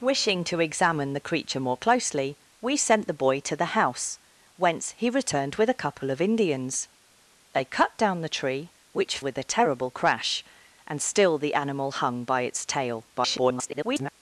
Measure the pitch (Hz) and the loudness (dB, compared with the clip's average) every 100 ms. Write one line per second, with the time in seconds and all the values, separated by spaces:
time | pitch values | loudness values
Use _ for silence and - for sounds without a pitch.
0 | 247 269 - 185 165 170 165 - 175 156 | 0 0 0 0 -2 0 0 4 2 4
1 | 139 139 - 165 - 135 131 127 220 247 | -2 -4 -2 -4 -2 -4 -2 0 2 2
2 | - 147 135 147 _ _ 240 285 - 220 | 2 -2 -4 -6 _ _ -2 -2 4 2
3 | 185 151 135 139 - 147 170 214 151 - | 2 2 2 2 -2 -2 0 2 0 0
4 | - - _ _ _ - 175 165 - - | -8 -10 _ _ _ 0 0 0 -8 -2
5 | 240 262 - 143 139 - 220 - 147 - | 0 0 0 -2 -2 0 0 2 -4 -4
6 | 135 135 190 226 185 135 131 - - _ | -4 0 2 2 2 0 -4 -6 -8 _
7 | _ _ _ _ _ 135 131 - 339 - | _ _ _ _ _ -4 -2 0 0 2
8 | 214 175 160 - 135 135 170 _ _ 226 | 0 0 -4 -4 -2 -4 -8 _ _ -4
9 | - - 135 131 131 - 233 127 127 - | -2 -2 -4 -4 -2 2 2 2 -4 2
10 | 165 117 - - - - - _ - 147 | 2 2 -2 -6 -8 -20 -20 _ -10 -6
11 | - - 190 151 147 147 139 139 135 - | -2 4 4 4 0 0 -2 -2 -4 -2
12 | 135 123 120 127 123 - - 143 127 117 | -2 -2 -2 -2 0 -6 -4 -4 -4 -6
13 | - - 123 - 127 127 - 135 185 269 | -8 -2 -2 2 2 2 -6 -6 -4 -4
14 | 139 _ | -4 _